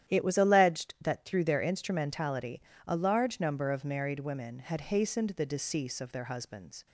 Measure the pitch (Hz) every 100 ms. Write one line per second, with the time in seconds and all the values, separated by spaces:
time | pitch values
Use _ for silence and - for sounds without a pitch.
0 | _ 190 - 180 196 196 185 160 - -
1 | - - - 185 160 143 131 190 - 175
2 | 143 - 151 135 120 123 _ - - 170
3 | 190 220 247 - 160 143 139 139 143 143
4 | 139 143 143 139 117 123 127 160 - 202
5 | 214 233 220 185 143 143 - 160 127 -
6 | 123 127 123 123 107 107 85 - -